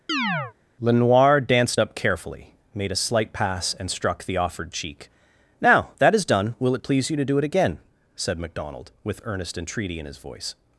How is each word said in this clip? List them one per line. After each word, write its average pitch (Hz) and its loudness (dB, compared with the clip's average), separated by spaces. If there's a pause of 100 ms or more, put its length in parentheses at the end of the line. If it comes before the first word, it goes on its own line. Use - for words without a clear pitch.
(800)
LeNoir 123 6
danced 123 2
up 110 0
carefully, 82 -4 (220)
made 98 -4
a 95 -4
slight 110 0
pass, 95 -2
and 92 -8
struck - -4
the 92 -4
offered 85 -4
cheek. - -12 (500)
"Now, 233 4
that 170 6
is 196 0
done, 107 2
will 127 0
it 117 -8
please 135 0
you 160 -2
to 143 0
do 139 0
it 143 0
again?" 147 0 (380)
said 85 -4
Macdonald, 73 -10 (140)
with 104 -6
earnest 95 -6
entreaty 85 -6
in 73 -10
his 69 -14
voice. - -12 (220)